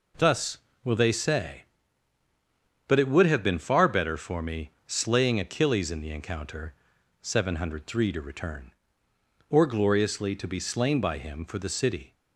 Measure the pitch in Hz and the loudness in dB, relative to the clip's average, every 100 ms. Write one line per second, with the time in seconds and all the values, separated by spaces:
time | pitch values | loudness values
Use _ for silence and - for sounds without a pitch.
0 | _ - 160 135 - - _ _ 127 110 | _ 2 2 2 -4 -10 _ _ -2 4
1 | 117 110 - 147 80 71 _ _ _ _ | 4 2 0 -2 -2 -14 _ _ _ _
2 | _ _ _ _ _ _ _ _ - 135 | _ _ _ _ _ _ _ _ 2 4
3 | 135 143 180 143 98 87 - 139 180 101 | 6 6 6 4 2 -2 2 2 4 2
4 | 80 80 - 87 82 82 76 _ _ - | 0 -6 -6 -6 -4 -6 -10 _ _ -6
5 | - 120 127 113 87 - 151 113 80 80 | 2 2 4 0 -4 0 2 2 -2 -6
6 | 78 76 - 80 73 80 78 - _ _ | -6 -8 -8 -8 -8 -10 -12 -14 _ _
7 | _ _ - 117 92 82 85 78 - 113 | _ _ -2 -2 0 -2 -4 -6 -6 0
8 | 107 82 69 - 87 73 65 _ _ _ | 0 -2 -10 -10 -10 -10 -16 _ _ _
9 | _ _ _ _ _ 147 160 110 101 104 | _ _ _ _ _ 2 4 2 4 4
10 | 104 - 101 98 90 92 - 117 127 147 | 2 -2 -6 -6 -6 -6 -6 -2 0 0
11 | 95 73 73 73 82 98 98 - 127 80 | -2 -4 -8 -10 -8 -8 -6 -2 -2 -2
12 | 71 _ _ | -12 _ _